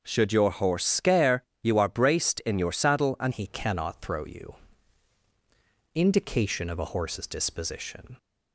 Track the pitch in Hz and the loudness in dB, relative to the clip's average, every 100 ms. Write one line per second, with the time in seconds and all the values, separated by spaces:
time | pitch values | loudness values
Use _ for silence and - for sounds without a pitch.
0 | - - 104 107 101 - 95 90 - - | -4 0 4 4 4 2 -2 0 -2 0
1 | 185 180 139 127 _ _ 113 107 101 - | 4 4 4 2 _ _ 2 2 2 4
2 | 131 165 - - 117 98 87 - 147 143 | 2 4 -2 -4 -2 0 0 0 0 2
3 | 139 127 131 127 101 - 110 87 82 - | 0 0 -4 -4 -8 -6 -4 -2 -4 -8
4 | - 80 76 - - - - _ _ _ | -6 -6 -6 -12 -16 -18 -20 _ _ _
5 | _ _ _ _ _ _ _ _ _ 160 | _ _ _ _ _ _ _ _ _ 2
6 | 185 196 - 139 104 - 85 85 82 90 | 4 4 0 0 0 -2 -6 -6 -4 -4
7 | 80 - - 78 - - 82 - - - | -4 -8 -10 -6 -6 -6 -8 -8 -12 -14
8 | - 131 _ _ _ | -18 -20 _ _ _